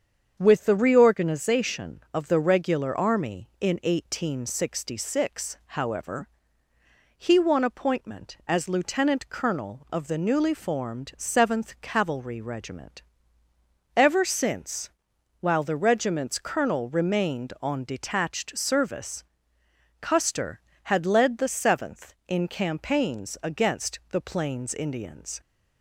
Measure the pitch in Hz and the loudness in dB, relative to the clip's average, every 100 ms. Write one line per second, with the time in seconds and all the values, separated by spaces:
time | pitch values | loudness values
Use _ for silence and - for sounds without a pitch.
0 | _ _ _ _ 190 214 - 196 254 254 | _ _ _ _ 6 6 6 4 6 10
1 | 233 208 165 156 - 247 - - 92 53 | 8 8 0 0 0 0 0 -6 -10 -14
2 | _ 156 151 165 156 185 175 156 135 - | _ -8 2 2 4 2 2 0 0 0
3 | 196 226 127 95 - _ 196 180 - 170 | 0 0 -2 -8 -14 _ 0 0 0 -2
4 | _ - 165 135 120 - 165 - - 117 | _ -6 -4 -4 -6 -4 -4 -4 -8 -8
5 | - 269 - - - - _ - 123 101 | -4 -2 -2 -4 -10 -12 _ -4 -2 -4
6 | 82 110 202 _ _ _ _ _ _ _ | -6 -8 -10 _ _ _ _ _ _ _
7 | _ _ - 349 330 285 247 - 269 254 | _ _ 4 6 6 4 2 0 -2 -2
8 | - 104 - - - 175 175 180 180 - | -4 -14 -14 -14 -2 -2 0 -2 -2 0
9 | 277 269 - - 247 165 101 123 - 165 | 2 0 -4 -2 -2 -2 -6 -12 -6 -6
10 | 147 156 190 285 311 311 - 143 120 120 | -4 -2 2 2 2 -2 -4 -4 -4 -6
11 | 139 - - 247 226 226 220 - - 226 | -10 -10 -2 2 4 2 -4 -12 -2 0
12 | 185 139 123 117 113 113 - 90 57 - | 0 -2 -6 -8 -8 -8 -10 -14 -14 -20
13 | _ _ _ _ _ _ _ _ _ - | _ _ _ _ _ _ _ _ _ 4
14 | 285 359 370 - 240 104 - - - _ | 6 4 0 0 -2 -2 -8 -10 -12 _
15 | _ _ _ _ 175 165 147 151 208 240 | _ _ _ _ 0 2 0 2 2 2
16 | 214 160 127 - - 320 277 147 120 160 | 2 -2 -4 -6 -4 -2 0 0 0 0
17 | 175 208 185 127 123 - 139 139 127 131 | 2 2 0 -2 -6 -6 -4 -4 -6 -8
18 | - 202 170 - - - - 269 247 - | -4 -2 -2 -4 -8 -6 0 0 0 -6
19 | - - _ _ _ _ _ _ _ _ | -12 -14 _ _ _ _ _ _ _ _
20 | - 320 - - 95 - _ _ - 190 | 0 0 0 -4 -6 -8 _ _ -2 0
21 | 170 214 254 233 262 - 233 170 85 - | 4 4 4 2 -4 0 0 0 -2 -14
22 | - _ - 180 175 - 185 156 - 294 | -20 _ -4 -2 -2 -2 -4 -4 -2 0
23 | 208 113 98 - 160 151 220 131 - - | 0 -4 -10 -8 -8 0 -2 0 -8 -10
24 | _ 185 - 180 151 127 123 - 151 127 | _ -6 -4 -4 -4 -4 -6 -6 -6 -6
25 | 92 73 - - _ _ _ _ | -10 -12 -14 -14 _ _ _ _